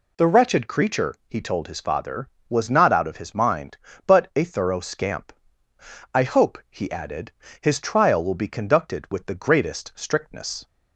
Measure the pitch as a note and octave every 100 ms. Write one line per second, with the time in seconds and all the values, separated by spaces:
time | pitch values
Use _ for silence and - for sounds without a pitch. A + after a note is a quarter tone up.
0 | _ - E3+ G#3 A#3+ D#3 A2+ - G#3+ -
1 | D#2 - _ A2 - F2+ D#2 E2+ - D2
2 | C#2 C#2 C3 _ _ A#2 A2 C#3 F3 F2+
3 | D#2+ D#2 E2+ G2 A#2 E2 C2+ - - -
4 | - F#3+ - - F3 - F2+ F#2 - -
5 | F#2+ E2+ - _ _ _ _ _ - -
6 | - C3 C3 C#4 G#3+ - _ - G2+ E2+
7 | D2 D2+ A2 _ - - D3+ C#3+ - G#3+
8 | G3+ F2+ F2 F2+ G#2 - G#2 D3+ - E2
9 | - F#2+ - F#2+ - D#3 F2+ - - -
10 | - D3+ - - - - - _ _